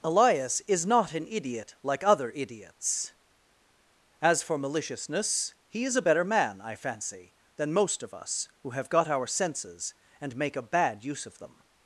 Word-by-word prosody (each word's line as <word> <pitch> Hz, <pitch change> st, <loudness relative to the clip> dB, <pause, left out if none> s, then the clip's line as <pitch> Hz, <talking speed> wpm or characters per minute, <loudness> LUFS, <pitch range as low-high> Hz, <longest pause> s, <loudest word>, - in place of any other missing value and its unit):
Elias 160 Hz, -, +5 dB
is 185 Hz, -4 st, +3 dB
not 225 Hz, -4 st, +4 dB
an 160 Hz, 0 st, -4 dB
idiot 125 Hz, -, -6 dB
like 140 Hz, +5 st, -1 dB
other 205 Hz, +1 st, +5 dB
idiots. 125 Hz, -7 st, -3 dB, 1.1 s
As 165 Hz, +1 st, +5 dB
for 160 Hz, -2 st, -2 dB
maliciousness, 150 Hz, +7 st, -1 dB, 0.2 s
he 225 Hz, +3 st, -4 dB
is 265 Hz, -1 st, 0 dB
a 255 Hz, -, +4 dB
better 170 Hz, -4 st, +5 dB
man, 185 Hz, -, +2 dB
I 110 Hz, +1 st, -9 dB
fancy, 105 Hz, -7 st, -7 dB, 0.2 s
than 150 Hz, 0 st, -2 dB
most 200 Hz, +1 st, +3 dB
of -, -, -11 dB
us -, -, -3 dB, 0.2 s
who 135 Hz, -, -8 dB
have 135 Hz, +1 st, -5 dB
got 165 Hz, -1 st, +4 dB
our 135 Hz, -4 st, 0 dB
senses 140 Hz, -, -2 dB, 0.3 s
and 140 Hz, -4 st, -8 dB
make 145 Hz, +1 st, -2 dB
a -, -, -4 dB
bad 115 Hz, -5 st, +1 dB
use 145 Hz, +1 st, -6 dB
of -, -, -18 dB
them. -, -, -19 dB
150 Hz, 170 wpm, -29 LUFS, 130-185 Hz, 1.1 s, Elias